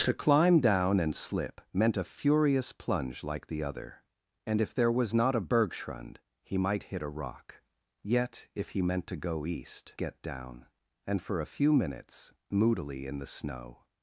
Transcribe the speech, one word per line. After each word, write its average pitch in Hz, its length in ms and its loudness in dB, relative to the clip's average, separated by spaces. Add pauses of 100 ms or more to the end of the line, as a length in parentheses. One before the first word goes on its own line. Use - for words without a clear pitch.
To 127 140 2
climb 160 460 6
down 98 380 6
and 80 160 2
slip - 460 -4 (100)
meant 107 240 2
a 95 80 0
furious 143 720 0
plunge 71 500 -2
like 76 220 -6
the 78 160 -4
other, 62 400 -6 (460)
and 110 120 0
if 107 140 0
there 117 180 2
was 117 220 0
not 120 220 2
a 113 60 2
bergschrund, 78 760 -2 (260)
he 98 140 -4
might 95 320 0
hit 87 140 -6
a 73 40 -6
rock. 71 540 -10 (400)
Yet, 120 540 -2
if - 160 -6
he 98 100 0
meant 90 260 0
to 92 80 -6
go 78 300 -4
east, - 500 -8
get 80 240 -6
down, 64 460 -10 (400)
and 98 160 -2
for 90 180 -4
a 76 60 -4
few 147 260 0
minutes 73 640 -2 (180)
moodily 85 560 0
in 69 120 -6
the 69 60 -6
snow. 62 580 -10 (200)